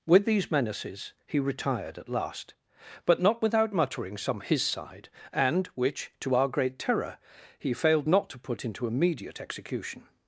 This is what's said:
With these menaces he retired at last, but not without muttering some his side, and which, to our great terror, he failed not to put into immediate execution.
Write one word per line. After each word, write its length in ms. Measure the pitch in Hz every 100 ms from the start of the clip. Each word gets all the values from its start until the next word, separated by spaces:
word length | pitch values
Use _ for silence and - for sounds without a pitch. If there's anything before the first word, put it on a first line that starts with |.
| -
With 180 | 185
these 240 | 202 214 -
menaces 640 | 147 110 101 - 101 - _ _
he 120 | 143
retired 600 | 135 135 139 117 80 87
at 100 | -
last, 460 | 123 78 - - _ _ _ - -
but 160 | - 170
not 220 | 180 233
without 280 | 220 220 220
muttering 460 | 196 139 - 95 104
some 240 | - 113
his 220 | - 147
side, 460 | - - 78 85 - - -
and 360 | 156 131 170 185
which, 360 | - 127 - - _
to 120 | 131
our 140 | 123 135
great 320 | 135 131 131
terror, 400 | - 208 87 - _ - - _
he 120 | 139
failed 380 | 120 160 156 143
not 220 | 190 196
to 100 | 127
put 260 | - 117
into 220 | 120 101 117
immediate 540 | 120 175 135 90 -
execution. 680 | 92 - - 120 - - - _